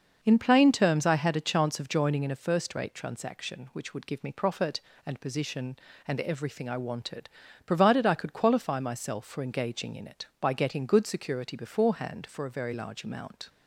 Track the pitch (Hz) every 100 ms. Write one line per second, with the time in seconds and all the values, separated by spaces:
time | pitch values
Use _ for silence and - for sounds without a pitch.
0 | _ _ - 226 - 254 277 - 185 156
1 | 165 156 165 156 - 170 151 - 143 160
2 | 147 147 139 135 - 170 - 135 127 -
3 | 127 120 - - - - 147 156 - 143
4 | - 143 139 - 196 - 165 - _ -
5 | - 135 139 135 147 139 127 127 - -
6 | - 139 - 147 143 - 123 123 120 120
7 | - - - - - - - 170 196 254
8 | 220 - 165 - 220 247 - 135 131 117
9 | - 110 - - 127 123 120 117 117 110
10 | 104 - - _ 139 131 143 151 131 214
11 | 214 - - 127 123 120 117 - 226 196
12 | 123 - - - 139 135 120 117 110 107
13 | - - - - - _